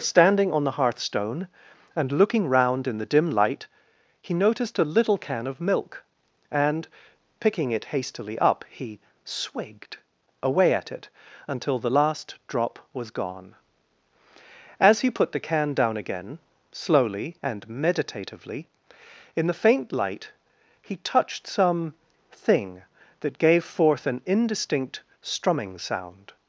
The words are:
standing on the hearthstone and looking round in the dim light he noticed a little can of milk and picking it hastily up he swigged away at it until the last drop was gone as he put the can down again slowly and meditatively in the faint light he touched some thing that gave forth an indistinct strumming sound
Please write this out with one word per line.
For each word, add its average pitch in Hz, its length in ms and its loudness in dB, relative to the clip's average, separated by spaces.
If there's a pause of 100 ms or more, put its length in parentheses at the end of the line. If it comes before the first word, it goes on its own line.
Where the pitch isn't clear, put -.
standing 196 500 4
on 151 120 0
the 135 140 -2
hearthstone 123 680 -2 (500)
and 139 160 -2
looking 190 360 2
round 127 400 2
in 113 100 -4
the 107 80 -4
dim 156 240 2
light 110 380 0 (520)
he - 140 -6
noticed 208 460 0
a 180 40 4
little 196 360 2
can 120 260 -6
of 131 160 -6
milk 175 420 -2 (480)
and 151 360 0 (520)
picking 180 300 0
it 110 220 -2
hastily 110 480 -6
up 147 280 2
he 113 320 -10 (260)
swigged - 720 -12 (460)
away 151 300 4
at 98 180 -4
it - 180 -14 (380)
until 131 300 -2
the 117 120 -2
last 147 460 0 (120)
drop 120 320 -4 (140)
was 120 160 -8
gone 92 460 -8 (1200)
as 214 220 6
he 254 80 2
put - 240 -2
the 139 60 -2
can 151 340 -2
down 117 240 0
again 101 400 -8 (340)
slowly 127 720 0
and 110 260 -6
meditatively 120 1000 -6 (680)
in 165 120 0
the 175 120 -2
faint 233 320 2
light 104 380 -4 (500)
he - 160 -8
touched - 500 -2
some 170 460 0 (400)
thing 98 480 0 (400)
that 135 180 -6
gave 165 280 4
forth 156 400 2
an 123 200 -2
indistinct 196 760 -2 (200)
strumming 107 560 -2
sound 92 540 -8 (180)